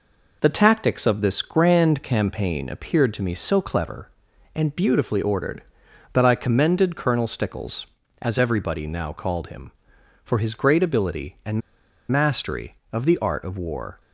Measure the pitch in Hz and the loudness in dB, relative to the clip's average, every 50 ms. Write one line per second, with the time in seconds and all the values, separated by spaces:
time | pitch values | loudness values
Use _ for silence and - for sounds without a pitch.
0 | _ _ _ _ _ _ _ _ - 151 143 - 208 214 226 - - 117 - - | _ _ _ _ _ _ _ _ 2 2 4 6 4 4 4 4 2 0 0 2
1 | - 120 104 110 104 98 95 - - _ - 160 165 175 175 170 165 160 156 135 | 0 0 2 2 0 0 0 -2 -8 _ 2 4 4 6 6 6 4 4 2 0
2 | - - 127 110 104 95 - - 101 90 82 71 71 60 - - - - - 160 | 0 0 2 2 2 0 0 -2 -2 -2 -2 -2 -4 -6 -8 -10 -6 -2 2 2
3 | 139 117 104 - 98 92 87 - - - 196 196 190 - - 101 80 - - - | 2 2 0 -2 -4 -4 -4 -4 -2 0 0 0 0 0 -2 -2 -2 -2 -8 -14
4 | 104 - _ _ _ _ _ _ _ _ _ 160 156 151 147 - 180 233 262 170 | -14 -18 _ _ _ _ _ _ _ _ _ -2 -2 -2 -2 -2 0 2 2 0
5 | 123 - - 101 80 101 101 92 - - - - - - _ _ _ _ - - | 0 0 -2 -2 0 0 -2 -2 -4 -6 -8 -10 -16 -20 _ _ _ _ -20 -20
6 | - _ - 127 123 123 123 - - 123 117 123 147 165 180 180 196 180 165 - | -20 _ 0 4 4 4 4 2 0 2 2 4 4 4 4 2 2 0 -2 -2
7 | - 127 120 120 117 113 - - 98 95 - 76 58 - - - - _ _ _ | 0 0 0 0 0 -2 -2 -4 -4 -4 -4 -8 -10 -8 -10 -12 -12 _ _ _
8 | _ _ _ _ - 120 104 131 127 117 117 107 95 87 80 80 76 76 80 85 | _ _ _ _ -6 -4 0 0 0 2 0 0 0 -2 -4 -4 -6 -6 -6 -6
9 | 82 76 73 - - 98 87 85 78 - - - 67 58 _ _ _ _ _ _ | -6 -6 -8 -6 -4 -4 -4 -4 -6 -8 -12 -14 -16 -18 _ _ _ _ _ _
10 | _ _ _ _ _ - 127 107 110 110 110 - - 135 151 170 185 170 151 113 | _ _ _ _ _ -2 0 0 0 -2 -4 0 2 2 4 4 2 2 0 0
11 | 98 87 - 78 67 - - _ _ 107 107 110 - _ _ _ _ _ _ _ | 0 0 -4 -6 -10 -10 -14 _ _ -4 -4 -4 -4 _ _ _ _ _ _ _
12 | _ - 127 143 151 151 127 - - - 71 57 58 - - _ _ _ - 117 | _ -2 0 2 2 0 0 -2 -4 -6 -6 -6 -8 -10 -16 _ _ _ -6 -2
13 | 127 156 175 - - 95 78 - - 92 92 92 87 82 73 65 55 50 - _ | 2 2 2 2 2 -2 -2 -2 -6 -6 -6 -6 -6 -6 -6 -6 -8 -10 -14 _
14 | _ _ | _ _